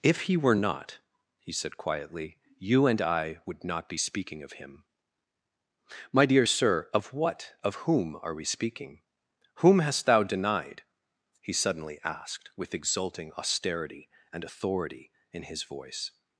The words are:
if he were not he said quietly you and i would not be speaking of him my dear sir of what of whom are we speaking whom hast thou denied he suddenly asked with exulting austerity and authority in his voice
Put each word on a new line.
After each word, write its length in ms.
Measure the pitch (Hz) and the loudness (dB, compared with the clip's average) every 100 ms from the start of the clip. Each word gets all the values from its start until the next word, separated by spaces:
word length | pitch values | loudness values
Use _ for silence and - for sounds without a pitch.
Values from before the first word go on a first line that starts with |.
if 180 | 143 165 | 4 4
he 160 | - 180 | 2 4
were 180 | 139 | 6
not 460 | 104 101 71 - - _ _ _ _ | 6 4 -2 -8 -18 _ _ _ _
he 120 | - | -10
said 240 | 87 78 - | -8 -8 -6
quietly 640 | 85 76 73 82 78 _ _ _ | -4 -4 -4 -8 -10 _ _ _
you 280 | 95 127 139 | 2 4 4
and 160 | 110 | 4
i 400 | 85 82 80 80 | 2 0 -2 -6
would 220 | - 85 87 | -10 -8 -4
not 240 | 85 - | -6 -6
be 100 | 85 | -6
speaking 460 | - 107 - 78 | -6 -6 -8 -12
of 100 | 71 | -14
him 320 | - 69 69 _ _ _ _ _ _ _ _ _ _ _ - - | -16 -18 -20 _ _ _ _ _ _ _ _ _ _ _ -20 0
my 140 | 131 139 | 4 8
dear 180 | 135 | 6
sir 460 | 117 - 117 85 - | 6 4 2 2 0
of 200 | 107 - | -2 -2
what 400 | 139 165 - - - | -4 -4 -4 -18 -6
of 200 | 101 - - | -6 -4 0
whom 300 | 156 82 76 | 0 0 -6
are 160 | 82 | -8
we 100 | 80 | -6
speaking 600 | 92 - 117 - 110 - _ _ _ _ _ - | -6 -4 -6 -6 -16 -16 _ _ _ _ _ 6
whom 200 | 175 196 | 6 8
hast 260 | 147 - - | 4 0 4
thou 160 | 113 | 6
denied 600 | 98 95 104 101 71 - _ _ _ _ _ _ | 4 0 0 -2 -4 -18 _ _ _ _ _ _
he 140 | - | -6
suddenly 440 | 92 101 82 78 76 | -2 -2 -2 -8 -6
asked 460 | 85 - - - - - | -6 -6 -10 -14 -14 -10
with 160 | 92 | -8
exulting 580 | 82 78 - 92 - 78 - | -4 -4 -2 -4 -8 -10 -8
austerity 720 | - - 95 85 80 - - _ _ | -4 -2 -2 -4 -6 -10 -20 _ _
and 100 | 90 | -10
authority 680 | 85 - 98 95 78 65 - _ _ | -10 -6 -4 -2 -4 -10 -20 _ _
in 120 | 87 | -14
his 200 | 80 80 | -10 -12
voice 480 | - 71 65 - - _ _ | -10 -12 -12 -12 -12 _ _